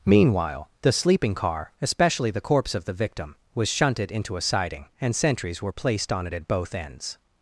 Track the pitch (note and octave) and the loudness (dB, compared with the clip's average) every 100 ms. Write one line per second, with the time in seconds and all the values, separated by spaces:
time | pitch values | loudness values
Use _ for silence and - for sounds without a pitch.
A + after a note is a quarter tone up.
0 | - G3+ E3 F#2+ E2 C#2 D2+ _ C#3 - | 8 8 8 4 -2 -6 -14 _ 2 2
1 | F3 F#3 A2+ F#2+ F#2 D#2+ D#2 _ C3+ - | 2 2 2 -2 -2 -4 -10 _ -6 2
2 | E3+ - A#2 G#2 - C#3+ - G2+ F#2 F#2 | 2 2 -2 -2 2 0 2 -6 -6 -4
3 | G#2+ - D2+ - _ A#2+ G#2+ - D3 A2+ | -4 -4 -12 -14 _ -4 -2 2 2 2
4 | G2 G#2+ G2 F2+ - G2+ F2+ C#2+ C#2+ _ | -4 -4 -4 -4 -2 -2 -2 -8 -16 _
5 | B2+ A2+ D#3+ B2 F2 E2+ G2+ - C#3 - | -4 0 0 0 -4 -6 -8 -4 -2 -2
6 | - G2 F2+ E2+ D#2 G2 F2 F#2+ D2 C2 | -2 -4 -4 -8 -2 -2 -2 -8 -10 -12
7 | - - _ _ | -14 -14 _ _